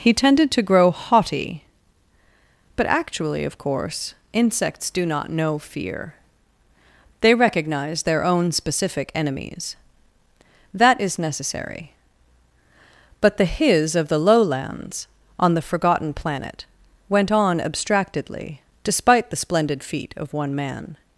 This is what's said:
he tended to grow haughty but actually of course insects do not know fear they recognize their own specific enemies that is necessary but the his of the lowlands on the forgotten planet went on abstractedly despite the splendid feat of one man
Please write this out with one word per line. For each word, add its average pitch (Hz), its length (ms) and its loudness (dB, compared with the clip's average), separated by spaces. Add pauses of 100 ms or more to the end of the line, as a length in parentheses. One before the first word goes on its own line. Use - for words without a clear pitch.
he 233 120 4
tended 277 380 4
to 233 120 0
grow 180 260 6
haughty - 720 0 (1160)
but 233 100 0
actually 151 560 -2
of 147 140 -8
course - 580 -6 (160)
insects 214 600 -2
do 180 140 -2
not 151 240 -4
know 156 300 -2
fear - 540 -10 (1040)
they 226 160 6
recognize 160 680 0
their 160 200 0
own 175 300 2
specific - 600 -4
enemies 143 600 -6 (1000)
that 240 280 4
is 196 180 -2
necessary - 720 -6 (1300)
but - 200 2
the 196 60 4
his 165 520 2
of 156 100 0
the 156 120 0
lowlands 180 880 0 (300)
on 170 180 4
the 165 60 0
forgotten 165 520 -2
planet - 520 -8 (440)
went 202 240 2
on 190 260 2
abstractedly - 1000 -4 (240)
despite 233 460 2
the - 60 -6
splendid 147 460 -2
feat - 340 -8
of 151 160 -10
one 143 220 -4
man 139 400 -8 (240)